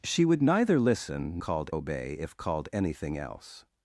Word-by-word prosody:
She 170 - +3
would 165 -2 +4
neither 190 - +5
listen 85 - 0
called 80 -4 -4
obey 65 +4 -5
if - - -9
called 75 -1 -4
anything 80 -6 -3
else. 75 -3 -12
85 Hz, 155 wpm, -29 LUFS, -, -, neither